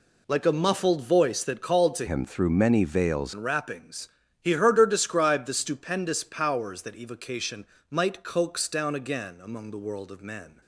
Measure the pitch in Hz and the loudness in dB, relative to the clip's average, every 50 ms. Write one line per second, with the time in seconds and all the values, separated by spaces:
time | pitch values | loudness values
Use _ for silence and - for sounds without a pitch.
0 | _ _ _ _ _ - 143 147 - 170 151 156 170 196 190 - - 185 175 151 | _ _ _ _ _ -2 -2 2 2 2 2 4 2 2 2 4 2 2 2 2
1 | 123 117 170 180 160 127 110 - - - 127 117 - - 175 180 180 160 - - | 2 4 6 6 6 4 0 -4 -4 -4 -6 -6 -2 0 4 4 4 4 2 -2
2 | 123 87 82 67 64 - - - 92 85 82 92 107 117 120 110 92 76 76 92 | -4 -2 -2 -2 -2 -4 0 0 2 4 4 4 6 6 6 4 4 2 2 2
3 | 90 85 78 71 69 65 - 104 110 127 147 151 - - 101 85 - - - - | 2 2 0 0 -4 -6 -8 -8 -6 -4 -4 -4 -4 -8 -14 -14 -14 -16 -14 -14
4 | - _ _ _ _ _ _ _ _ 170 165 147 196 233 226 226 220 208 202 185 | -14 _ _ _ _ _ _ _ _ 0 2 4 4 4 8 6 6 6 4 -2
5 | - - - 170 156 151 151 143 123 135 131 - - - 147 135 - - 180 190 | -2 0 0 2 4 4 2 2 -2 -4 -6 -4 -4 -4 -6 -8 -6 -6 -4 -4
6 | 185 165 151 - - _ - 151 156 151 139 123 110 101 92 90 - 110 101 107 | -2 -4 -4 -6 -6 _ -6 -4 -2 -2 -2 -2 -4 -6 -10 -12 -12 -14 -14 -14
7 | 120 117 123 113 - - 127 117 - - 120 104 101 _ _ _ _ _ 143 165 | -14 -14 -14 -14 -10 -10 -8 -6 -6 -8 -10 -12 -16 _ _ _ _ _ -2 -2
8 | 180 190 185 - _ - - 175 175 170 - - - - - 156 151 147 147 139 | -2 -2 -4 -8 _ -4 0 0 0 0 -2 -6 -6 -4 -4 -2 -2 -2 -4 -4
9 | 123 123 143 127 104 95 87 87 90 104 117 113 107 107 104 104 101 107 104 98 | -4 -6 -6 -6 -6 -10 -14 -14 -12 -12 -10 -10 -10 -10 -10 -8 -8 -6 -8 -8
10 | 98 92 98 92 101 101 110 104 85 78 78 _ _ | -10 -12 -14 -14 -12 -12 -12 -12 -14 -16 -20 _ _